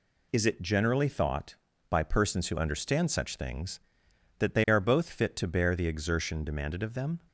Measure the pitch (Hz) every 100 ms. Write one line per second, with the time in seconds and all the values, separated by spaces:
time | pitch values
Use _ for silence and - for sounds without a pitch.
0 | _ _ _ 120 107 - 90 101 113 131
1 | 143 - 76 69 - - _ _ _ 82
2 | 78 110 104 92 - 76 78 73 - 143
3 | 170 - 67 - 67 62 92 - _ _
4 | _ _ _ _ 104 113 110 107 98 143
5 | 165 - 113 - 90 87 87 90 85 78
6 | 78 82 - 80 76 73 73 87 110 123
7 | 139 165 _